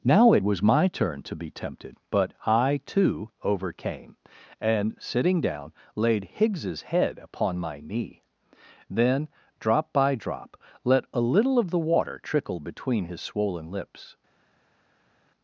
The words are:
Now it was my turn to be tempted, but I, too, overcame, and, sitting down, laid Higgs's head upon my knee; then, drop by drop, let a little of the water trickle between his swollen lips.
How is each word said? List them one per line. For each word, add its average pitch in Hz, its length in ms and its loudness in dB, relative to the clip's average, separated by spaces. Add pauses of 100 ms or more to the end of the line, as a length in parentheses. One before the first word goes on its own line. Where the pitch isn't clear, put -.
Now 185 300 6
it 104 100 4
was 95 220 0
my 135 240 4
turn 80 360 -2
to - 120 -8
be 80 160 -8
tempted, - 460 -10 (120)
but 95 240 0 (140)
I, 127 380 2
too, 110 460 -2 (120)
overcame, 92 720 -4 (460)
and, 110 380 0
sitting 165 420 0
down, 76 320 -4 (220)
laid 107 380 0
Higgs's 139 500 -2
head 151 360 -2
upon - 380 -4
my 78 240 -6
knee; 90 400 -6 (680)
then, 127 360 2 (320)
drop 117 340 0
by 139 220 2
drop, 82 400 -8 (300)
let 127 200 4 (100)
a 120 60 2
little 214 360 2
of 196 140 0
the 175 80 0
water 135 440 0
trickle - 360 -2
between 87 480 -2
his 85 160 -8
swollen 90 480 -4
lips. - 460 -10 (1300)